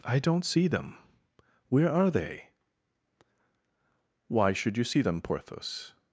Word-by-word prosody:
I 125 Hz, +2 st, +1 dB
don't 165 Hz, +5 st, +1 dB
see 175 Hz, 0 st, +3 dB
them -, -, -4 dB, 0.7 s
where 145 Hz, +7 st, +5 dB
are 185 Hz, +4 st, +3 dB
they?" -, -, -4 dB, 1.8 s
"Why 105 Hz, -4 st, +3 dB
should 100 Hz, +3 st, -2 dB
you 120 Hz, -, +2 dB
see 120 Hz, +4 st, +2 dB
them, 85 Hz, -11 st, 0 dB
Porthos?" -, -, -7 dB
135 Hz, 125 wpm, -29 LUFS, 115-170 Hz, 1.8 s, where